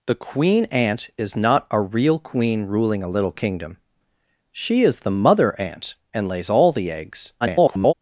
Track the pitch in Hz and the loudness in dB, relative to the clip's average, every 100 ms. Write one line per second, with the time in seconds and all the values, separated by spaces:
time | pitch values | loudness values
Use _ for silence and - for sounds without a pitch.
0 | - 120 - 135 170 214 226 131 113 104 | -4 -6 -4 0 2 2 0 0 0 -2
1 | - - 104 107 113 139 - 107 98 113 | -8 -6 -6 0 2 2 2 -2 0 0
2 | 143 160 - 127 117 110 98 104 113 101 | 0 0 -2 -2 0 -2 -2 0 0 -2
3 | 90 98 95 - 107 90 80 90 _ _ | -2 -2 -2 -2 -4 -4 -10 -14 _ _
4 | _ _ _ _ _ - - 240 220 117 | _ _ _ _ _ -12 -2 2 2 2
5 | 104 98 120 208 117 - 92 78 - - | -2 2 4 4 2 0 -8 -8 -14 -14
6 | _ 113 98 90 87 110 175 135 87 78 | _ -6 -4 -4 0 2 2 2 -6 -8
7 | 78 - - _ 117 92 165 98 110 165 | -10 -10 -10 _ -2 2 2 4 0 2